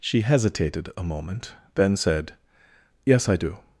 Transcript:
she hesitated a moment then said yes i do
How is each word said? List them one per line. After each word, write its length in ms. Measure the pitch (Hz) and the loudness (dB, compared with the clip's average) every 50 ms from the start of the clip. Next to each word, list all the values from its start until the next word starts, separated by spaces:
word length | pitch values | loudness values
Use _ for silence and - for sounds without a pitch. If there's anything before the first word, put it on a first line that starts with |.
she 200 | - - - 120 | -6 0 -2 0
hesitated 680 | 107 120 147 135 110 104 - - 85 73 - - - - - | 2 2 2 2 2 0 0 0 -2 -2 -2 -6 -8 -8 -10
a 60 | - 90 | -8 -6
moment 500 | 85 78 78 80 85 92 117 - - - - - _ _ | -6 -6 -6 -8 -8 -10 -10 -10 -14 -20 -20 -20 _ _
then 200 | - 98 98 98 | 2 2 2 2
said 380 | 95 - 90 80 78 78 - - _ _ _ _ _ - _ _ _ _ _ _ _ _ | 2 2 0 0 0 -2 -8 -14 _ _ _ _ _ -20 _ _ _ _ _ _ _ _
yes 240 | 135 131 120 - - | 4 4 4 4 2
i 80 | 95 | 0
do 220 | 85 87 78 - - - _ _ _ | 0 0 -4 -6 -10 -20 _ _ _